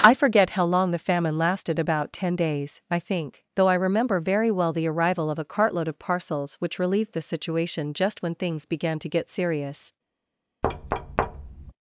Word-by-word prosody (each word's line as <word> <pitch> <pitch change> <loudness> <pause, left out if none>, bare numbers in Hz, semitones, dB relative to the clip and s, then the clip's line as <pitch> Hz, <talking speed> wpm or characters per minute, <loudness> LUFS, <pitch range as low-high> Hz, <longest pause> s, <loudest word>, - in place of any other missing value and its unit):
I 215 +4 +12
forget 220 -10 +5
how 180 -3 +2
long 180 +2 +3
the 170 -2 -3
famine 170 -4 +1
lasted 170 0 +1
about 160 -2 0
ten 180 -2 -1
days, 150 -4 -2
I 175 - +2
think, 170 -5 -5
though 190 -1 +5
I 185 - +5
remember 190 +3 +2
very 200 +7 +2
well 180 -6 +1
the 165 0 -1
arrival 165 0 +1
of 150 - -3
a 160 - -4
cartload 190 -4 +1
of 155 -1 -5
parcels 155 -6 -3
which 175 0 -5
relieved 200 +5 +1
the 165 - -3
situation 165 -1 -2
just 190 +7 0
when 170 -1 -1
things 165 -3 -4
began 160 0 -2
to 160 +2 -6
get 165 +1 -1
serious. 150 -6 -3
170 Hz, 175 wpm, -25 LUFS, 160-185 Hz, -, I